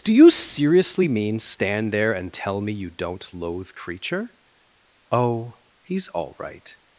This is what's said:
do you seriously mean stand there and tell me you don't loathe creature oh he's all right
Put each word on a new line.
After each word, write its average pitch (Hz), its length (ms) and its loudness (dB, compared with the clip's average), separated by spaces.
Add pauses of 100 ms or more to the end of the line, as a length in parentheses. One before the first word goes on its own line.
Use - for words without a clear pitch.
do 220 100 2
you 311 180 10
seriously 180 760 2
mean 107 320 -2
stand 104 540 -2
there 107 180 0
and 92 220 -6
tell 98 260 -6
me 104 120 -4
you 98 180 -8
don't 90 440 -10
loathe 87 400 -8
creature - 640 -10 (760)
oh 120 460 -2 (240)
he's 185 260 -8
all 80 320 -8
right - 380 -14 (200)